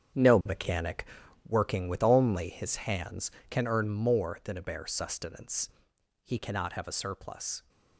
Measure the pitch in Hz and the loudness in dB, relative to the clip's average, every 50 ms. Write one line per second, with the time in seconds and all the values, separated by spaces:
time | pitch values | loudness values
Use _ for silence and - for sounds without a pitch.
0 | _ _ _ 139 127 127 120 98 - - 82 - - - 90 82 85 85 - - | _ _ _ 6 8 8 8 8 6 0 -6 -4 -2 -2 -2 -2 -2 -4 -6 -8
1 | - - - - - - - _ _ - 110 110 104 - - 95 90 90 92 - | -12 -14 -18 -20 -20 -20 -20 _ _ 0 0 2 2 2 -2 -4 -2 -2 -2 2
2 | 110 113 123 131 131 117 101 87 85 90 - - - - - - - - 101 90 | 6 6 6 6 6 4 2 0 -2 -6 -8 -8 -6 -6 -6 -6 -4 -4 -4 -4
3 | 85 - - 98 - - - - - - - 131 123 117 113 113 107 107 104 104 | -4 -8 -8 -8 -10 -10 -12 -14 -18 -4 -2 -2 0 2 0 0 2 0 -2 0
4 | 110 120 123 110 87 85 87 - _ - 95 90 85 - 82 78 - - - - | 2 4 4 4 2 -2 -6 -8 _ -8 -8 -6 -6 -6 -8 -8 -8 -6 -6 -6
5 | 85 - - - - 85 - - - - - - - - _ _ _ _ _ _ | -4 -6 -6 -8 -8 -10 -10 -14 -12 -8 -6 -6 -6 -6 _ _ _ _ _ _
6 | _ _ _ _ _ - 127 113 - - 104 98 90 87 - - 87 - - - | _ _ _ _ _ -6 -6 -4 -4 -4 -4 -4 -4 -4 -4 -8 -8 -6 -8 -6
7 | - 98 98 _ - - - - - - - - _ _ _ _ _ _ _ | -6 -6 -8 _ -10 -14 -12 -10 -8 -8 -10 -10 _ _ _ _ _ _ _